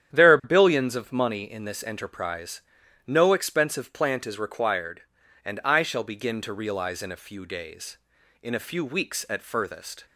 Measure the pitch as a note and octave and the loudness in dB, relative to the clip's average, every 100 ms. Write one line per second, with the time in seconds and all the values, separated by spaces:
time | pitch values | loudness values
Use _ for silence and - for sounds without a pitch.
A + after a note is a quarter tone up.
0 | _ C3+ E3+ D3+ B2 F3 F#3+ C#3+ B2+ A#2+ | _ 8 10 8 6 6 8 6 0 -4
1 | G#2+ B2+ B2 G#2 G#2 A2 G#2 G2+ A2+ G#2+ | -4 -2 0 -2 -8 -10 -10 -8 -8 -8
2 | G2 - F2+ E2+ E2+ - _ _ _ _ | -10 -6 -6 -6 -10 -16 _ _ _ _
3 | - D3+ F#3 F#3+ - D#3 D3+ - B2 - | 0 4 6 4 2 0 0 -2 -10 -2
4 | D3+ B2+ A2+ G#2 G#2 - A2+ F#2+ E2+ F2 | -2 0 -4 -8 -8 -2 -2 -2 -6 -16
5 | _ _ _ _ - G#2 C3+ D3+ D#3+ B2 | _ _ _ _ -10 -4 2 2 2 -4
6 | G#2+ G2+ A#2+ A2+ G#2+ G2+ G#2+ G2 F2+ F2+ | -6 -6 -4 -4 -8 -8 -4 -4 -4 -6
7 | G2 F2 - G2+ F2+ F2+ D#2+ - - - | -10 -12 -14 -16 -10 -10 -10 -14 -16 -18
8 | _ _ _ _ A#2+ A#2 - F3 C3+ F3 | _ _ _ _ -6 -6 -4 -6 -4 -6
9 | - - - G#2 - A#2 F#2+ D#2+ - - | -6 -8 -8 -8 -4 -4 -4 -8 -14 -18
10 | - | -20